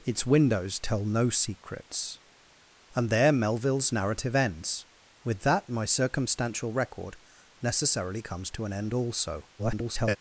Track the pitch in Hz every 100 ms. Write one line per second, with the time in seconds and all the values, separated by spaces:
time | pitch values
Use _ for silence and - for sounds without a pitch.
0 | - 110 120 147 143 104 95 - - 107
1 | 104 113 123 - - 98 - - - -
2 | - - - - - - - _ _ -
3 | 117 113 143 139 107 113 131 135 - 113
4 | 98 110 127 131 127 80 - - - _
5 | _ - 120 101 139 185 - 117 107 -
6 | 127 - 127 - 120 110 117 117 131 -
7 | 92 - - - - - 120 - 143 -
8 | 90 104 - 87 92 - 107 98 107 123
9 | 120 - - 78 - - 107 107 117 -
10 | 113 101